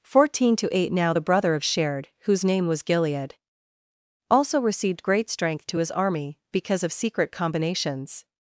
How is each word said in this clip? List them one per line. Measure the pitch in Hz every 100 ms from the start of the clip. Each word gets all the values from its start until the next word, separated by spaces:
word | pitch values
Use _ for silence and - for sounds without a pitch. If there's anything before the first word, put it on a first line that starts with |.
Fourteen | _ 262 294 - 247 226
to | - -
eight | -
Now | 180 170
the | 165
brother | 160 185 190
of | 151
Shared, | - - 151 139 - _
whose | - 196
name | 190 190 175
was | 160
Gilead, | - 170 160 143 135 - _ _ _ _ _ _ _ _ _
also | 254 285 294
received | 233 202 196 175
great | - 202 220
strength | - 165 156 -
to | 170
his | 165
army, | - 190 165 143 147 _
because | 185 - 190
of | 170
secret | - 226 - 160
combinations. | - 170 156 160 175 156 135 139 - _ _